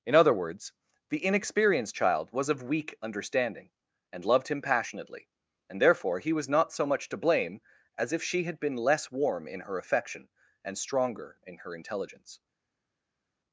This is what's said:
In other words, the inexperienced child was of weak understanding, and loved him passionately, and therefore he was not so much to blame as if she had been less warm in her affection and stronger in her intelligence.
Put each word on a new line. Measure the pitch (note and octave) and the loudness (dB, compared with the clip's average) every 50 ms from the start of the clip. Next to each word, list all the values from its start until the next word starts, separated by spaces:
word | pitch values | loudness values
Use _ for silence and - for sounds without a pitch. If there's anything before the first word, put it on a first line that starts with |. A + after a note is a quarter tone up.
| _ | _
In | A2+ C3+ | 8 8
other | D#3+ E3 D3+ A#2+ | 8 8 8 6
words, | F#2+ F2 E2 F2 G#2 - - _ _ _ _ _ _ _ _ | 4 0 -4 -6 -10 -14 -18 _ _ _ _ _ _ _ _
the | D3+ D3+ D#3+ | -8 -4 0
inexperienced | F#3+ G3 G3+ G3+ - - G#3 A3 G#3 F3+ C3+ A2 G2 - | 0 0 0 -2 -2 0 2 2 4 2 2 -2 -4 -4
child | - A#2 F#2 E2+ D#2 D#2+ - | 0 2 2 2 2 -2 -2
was | - B2+ C#3 C#3+ | -2 -2 0 0
of | D3+ A#2+ B2 | -2 -2 -2
weak | B2 D3+ D#3+ - - - _ | -2 -2 -2 -2 -6 -12 _
understanding, | - A2+ G2+ G#2 G2+ - - C3 B2 A2+ F#2 - - _ _ _ _ _ _ _ _ _ | -10 -6 -6 -6 -6 -2 0 0 0 0 -4 -8 -16 _ _ _ _ _ _ _ _ _
and | - F2+ F2 | -12 -6 2
loved | G2+ A#2+ C3 C3 | 4 4 4 4
him | - D3 C#3+ | 0 -6 -6
passionately, | - C#3 C3 A#2 A2 - - F#2+ D#2+ - - - - _ _ _ _ _ _ _ _ _ | 0 0 0 0 0 -4 -10 -12 -12 -12 -14 -18 -18 _ _ _ _ _ _ _ _ _
and | F#2 G2 | 0 4
therefore | B2 D#3+ E3+ - - F#2+ F2 F#2 | 6 6 6 4 0 -2 -2 -2
he | - D#3 D#3+ | -2 -2 -2
was | D#3 C#3+ B2 | -2 -2 2
not | C#3+ D#3 E3 - | 2 2 2 0
so | - - D3+ | 0 -2 0
much | C#3+ C#3+ B2+ - - | 0 0 -2 -2 -8
to | B2 | -8
blame | G#2 - D#3+ E3 C3 G2 E2+ F#2+ A#2 _ _ _ _ _ _ _ | -2 2 2 2 2 0 -2 -6 -12 _ _ _ _ _ _ _
as | - A#2 A#2+ D3+ | -6 -4 -2 -2
if | E3 - | -4 -4
she | - - F3+ E3 | -2 -2 -2 -2
had | E3+ E3+ - | -4 -6 -4
been | D3+ C#3+ C3+ | -4 -4 -2
less | A#2+ A2+ C3 D3+ D3 - - | 0 2 2 2 2 0 -8
warm | B2+ C3 D3 B2+ F#2+ E2+ D#2 | -2 0 0 0 0 -2 -6
in | C2 - F#2 | -10 -10 -10
her | - G2+ G2 | -8 -6 -6
affection | F2+ - - C#3 A#2+ - - - - C2 _ _ _ _ _ _ _ _ | -6 -2 0 0 0 0 -4 -14 -14 -16 _ _ _ _ _ _ _ _
and | G2 G2 | -10 -8
stronger | - - - C#3 C3 B2+ B2 G#2+ E2 D2+ C#2+ - _ _ | -8 -8 -2 0 0 0 0 -2 -8 -12 -14 -18 _ _
in | F#2 F2+ | -18 -18
her | - - F#2 E2+ | -14 -12 -12 -12
intelligence. | E2 E2 - A2 G2 F#2 D#2+ - - _ - - _ _ _ _ _ _ _ _ _ _ _ _ _ _ _ _ _ _ _ _ _ _ _ | -12 -10 -8 -6 -6 -6 -8 -10 -20 _ -20 -20 _ _ _ _ _ _ _ _ _ _ _ _ _ _ _ _ _ _ _ _ _ _ _